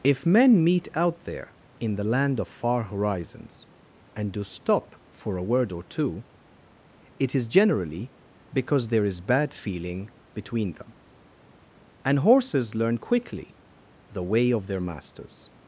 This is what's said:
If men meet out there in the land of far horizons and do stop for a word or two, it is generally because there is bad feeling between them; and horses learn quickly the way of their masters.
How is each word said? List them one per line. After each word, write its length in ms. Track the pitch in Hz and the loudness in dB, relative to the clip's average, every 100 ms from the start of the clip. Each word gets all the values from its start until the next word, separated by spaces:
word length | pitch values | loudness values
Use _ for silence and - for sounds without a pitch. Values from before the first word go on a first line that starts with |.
If 220 | 139 135 | 2 2
men 380 | 165 202 262 208 | 4 6 6 6
meet 240 | 160 180 - | 6 2 0
out 300 | 151 175 170 | -2 -2 -2
there 280 | - 73 - - _ - | -10 -10 -12 -20 _ -6
in 160 | 113 | -4
the 80 | 101 | -2
land 360 | 104 123 139 123 | 0 0 0 -2
of 80 | 92 | -4
far 360 | - 120 123 | -4 -2 -2
horizons 840 | 101 101 104 95 82 - - - - - - - - | -2 -2 -2 -2 -6 -12 -18 -18 -20 -20 -20 -20 -12
and 160 | - 104 | -6 -4
do 120 | 101 | -4
stop 520 | 101 - - 208 - - - | -8 -6 0 0 0 -20 -20
for 260 | - 113 92 | -10 -6 -4
a 60 | |
word 280 | 92 127 113 | 0 0 0
or 120 | 87 | -4
two, 400 | - - 143 85 - - _ - - - _ - - - | -8 -4 -4 -4 -12 -20 _ -20 -20 -20 _ -20 -20 -4
it 160 | 131 | -2
is 100 | 139 | -2
generally 640 | 117 180 214 117 80 80 123 - - - - | 2 4 4 2 -2 -6 -10 -14 -20 -20 -4
because 360 | - 127 143 113 | -4 0 0 2
there 180 | 113 | 2
is 160 | 104 90 | 2 -2
bad 320 | 95 127 147 | 0 2 0
feeling 560 | - 104 90 87 92 98 - - | -4 -6 -4 -4 -6 -8 -16 -12
between 400 | - - 117 101 | -12 -4 -2 -2
them; 220 | 76 - - - - - _ - - - - - - | -6 -16 -20 -20 -20 -20 _ -20 -20 -20 -20 -20 -6
and 160 | 135 143 | 0 2
horses 540 | 170 269 247 139 113 | 6 4 4 -2 -2
learn 240 | 110 113 | -2 0
quickly 600 | 120 - 240 240 - - - - - - - - | -2 0 -2 -2 -12 -12 -20 -20 -20 -20 -20 -12
the 140 | 101 | -8
way 280 | 90 113 123 | 0 2 4
of 160 | 117 95 | 0 -2
their 120 | 95 | -4
masters. 720 | 90 76 - - - - - - | -4 -6 -12 -16 -18 -18 -20 -20